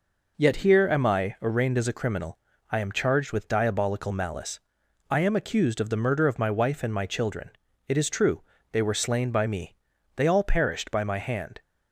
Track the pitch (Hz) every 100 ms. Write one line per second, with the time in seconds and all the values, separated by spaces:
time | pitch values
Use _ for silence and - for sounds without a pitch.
0 | _ _ _ - 147 - 190 190 190 147
1 | 120 98 95 - 113 113 131 123 117 -
2 | 127 98 85 - _ _ _ 110 101 -
3 | 131 139 139 110 - 107 117 104 101 101
4 | 104 95 87 71 - - _ _ _ _
5 | _ 139 185 214 - 220 143 110 110 110
6 | 120 139 156 127 110 104 123 147 120 104
7 | 98 - 113 - - _ _ _ - 139
8 | 143 - 196 80 _ _ _ 113 107 104
9 | - 120 127 113 110 98 85 _ _ _
10 | _ - 151 190 196 165 127 82 - 107
11 | 104 98 113 110 82 - _ _ _